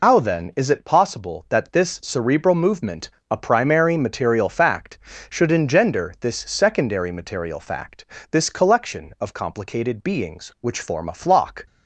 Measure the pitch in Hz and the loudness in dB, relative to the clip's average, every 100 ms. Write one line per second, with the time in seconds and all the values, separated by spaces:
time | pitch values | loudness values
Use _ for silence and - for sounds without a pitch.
0 | 226 262 110 85 87 - 135 147 - 165 | 6 4 4 -2 -4 -4 0 0 4 4
1 | 190 113 95 80 - 113 - 165 180 - | 4 -2 -10 -12 -2 -2 2 0 0 -4
2 | - 131 117 151 185 170 180 214 101 80 | -6 -2 0 2 2 2 0 0 -6 -8
3 | - _ _ 110 - 117 135 156 165 170 | -14 _ _ -6 2 2 4 2 2 2
4 | 120 - 120 113 95 - 165 98 - - | -2 0 0 2 0 2 0 0 -10 -20
5 | - - - - 165 165 143 160 226 110 | -20 -20 -14 -2 2 2 4 4 2 0
6 | 82 - 120 - - - 208 220 123 98 | -6 -6 -6 -6 -10 0 2 2 -2 -2
7 | 87 87 85 95 85 73 - 71 - - | -4 -6 -8 -6 -6 -8 -8 -10 -10 -20
8 | _ - - 160 - - 190 233 - 90 | _ -20 -2 -2 -2 0 4 4 0 -12
9 | 76 - 104 - 90 101 98 117 117 110 | -14 -10 -8 -6 -8 -8 -8 -4 -4 -4
10 | 170 185 87 78 - _ 120 - - 82 | -4 -4 -6 -10 -20 _ -6 -6 -8 -6
11 | 82 - 165 185 - - - _ | -6 -6 2 2 2 -10 -20 _